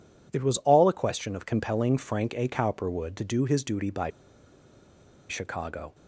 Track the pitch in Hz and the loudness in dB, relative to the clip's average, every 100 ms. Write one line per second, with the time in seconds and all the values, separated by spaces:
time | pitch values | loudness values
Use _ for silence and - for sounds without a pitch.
0 | - - - 143 135 123 143 147 185 - | -20 -20 -6 0 0 2 6 8 8 4
1 | 107 - 110 95 - 110 - 110 120 131 | -2 -2 -6 -6 -2 -2 0 0 2 0
2 | - 107 113 - 123 - 113 - 92 87 | 0 -2 -2 -2 -4 0 -2 0 -4 -4
3 | 80 95 104 120 131 143 131 101 98 98 | -6 -8 -4 -2 0 -2 -2 -4 -4 -4
4 | 82 - - - - - - - - - | -6 -8 -20 -20 -20 -20 -20 -20 -20 -20
5 | - - - - 95 90 82 80 76 - | -20 -20 -12 -10 -8 -8 -8 -8 -12 -16